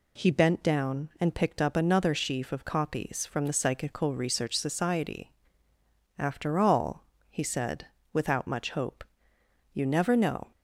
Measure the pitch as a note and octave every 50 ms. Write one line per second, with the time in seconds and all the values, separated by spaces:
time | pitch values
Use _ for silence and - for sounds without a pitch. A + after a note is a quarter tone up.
0 | _ _ _ - - F#3 C#3 - E3 E3 F3 - - E3+ D3+ C#3+ C3+ C3+ C3+ C#3
1 | D3+ D#3 _ - F3 E3 - - E3 D#3 - - D3+ D3 - E3 D#3+ E3+ F#3 F#3+
2 | F#3 E3+ D3 - - - C#3 C3 B2+ - D3 C3 - - - D#3 D3+ - - B2+
3 | - - - - - - - D3+ C#3+ C#3+ D3 - - C3+ C3 - - C#3+ - -
4 | D#3+ D3 C3 B2 B2 B2+ - - A#2+ A#2 - - - D3 - - F3+ F3 F3+ E3
5 | D3 - - - - _ _ _ _ _ _ _ _ _ _ _ _ _ _ _
6 | _ _ _ - D3+ C#3 - - - D3 D3+ F3+ G#3+ G#3+ D#3+ A#2+ D#2 C#2 - -
7 | _ _ _ _ _ _ _ - D3 - - C#3 A#2+ A#2 D#2 - - - _ _
8 | _ _ - D#3 D3+ - C#3 B2+ - - C3+ A#2+ - - - D3+ C3 - - _
9 | - _ _ _ _ _ _ _ _ _ _ _ _ _ _ C#3+ C#3 C3+ C#3+ E3+
10 | F3+ B3 B3 A#3+ G#3+ D3+ C3 - - - _ _